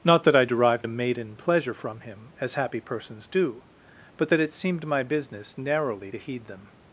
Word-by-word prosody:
Not 170 -1 +7
that 150 - +7
I 130 -2 +9
derived 120 -1 +3
a - - -3
maiden 120 -2 -3
pleasure 150 -5 +1
from 110 +2 -9
him, 115 +5 -17
as 130 -1 -3
happy 135 -5 -2
persons 110 -1 -9
do, 185 +9 -1 0.5
but 160 - 0
that 170 -2 +5
it 155 -1 +1
seemed 175 -4 -2
my 140 -3 +1
business 130 -7 -5
narrowly 135 -8 -2
to - - -9
heed 125 -5 -10
them. 100 -1 -17
125 Hz, 200 wpm, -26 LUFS, 115-150 Hz, 0.5 s, I